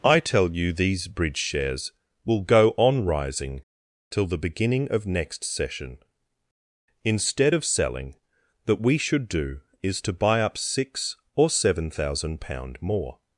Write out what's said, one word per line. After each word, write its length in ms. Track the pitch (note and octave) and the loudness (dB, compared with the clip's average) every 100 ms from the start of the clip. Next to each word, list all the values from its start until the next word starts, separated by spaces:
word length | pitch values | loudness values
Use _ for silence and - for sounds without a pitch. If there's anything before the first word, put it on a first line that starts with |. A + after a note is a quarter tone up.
I 160 | C3 D#3+ | 6 4
tell 320 | - A2 F2+ | 4 2 2
you 220 | E2+ F2 | 2 -2
these 340 | F2 F#2 F#2 F2+ | 2 0 0 -6
bridge 300 | - D#2+ C#2+ | -2 -2 -2
shares 540 | - D2 C2+ C2 - _ _ _ | -4 -2 -2 -4 -10 _ _ _
will 160 | - A2+ | -2 -2
go 320 | F2+ A2+ A2 - | 6 6 8 6
on 280 | B2 C3+ | 4 4
rising 560 | F#2 D2+ C#2 C2+ C2+ C2+ - _ _ _ _ | 0 0 -2 -6 -8 -10 -14 _ _ _ _
till 160 | - | -2
the 120 | F#2+ E2+ | 0 -2
beginning 520 | E2+ - A2+ B2+ C#3 | -4 0 0 2 0
of 140 | A2 | -2
next 380 | G2+ F2+ D#2 - | 0 -2 -4 -8
session. 560 | - - C#2 - C2+ B1+ _ _ _ _ _ _ _ _ _ _ | -8 -4 -4 -6 -12 -14 _ _ _ _ _ _ _ _ _ _
Instead 520 | A2+ G#2+ - - C#3 | -2 0 0 2 2
of 120 | E3 | 2
selling, 500 | - - C#2 B1+ C2+ - _ _ _ _ | 0 -2 -2 -4 -10 -14 _ _ _ _
that 160 | - G#2+ | 0 2
we 160 | A#2 D3+ | 2 0
should 300 | - D3 A#2 | 0 -2 -2
do 340 | E2 C#2 C#2 _ _ | -4 -4 -8 _ _
is 180 | F#2+ F#2 | -4 -4
to 100 | - | -6
buy 280 | F2 G#2 A2+ | 0 2 2
up 160 | G#2+ - | 0 -4
six 600 | - - C3+ - - - _ | -6 -4 -4 -6 -10 -12 _
or 140 | - D#3+ | 0 2
seven 420 | - G#2 F2 D#2+ | 2 0 0 -4
thousand 480 | - D2 C#2+ D#2 D#2 | -4 -4 -4 -6 -8
pound 380 | - C2 B1+ - | -8 -10 -10 -8
more.' 380 | F2+ G#2 C2 - _ | -4 -4 -6 -12 _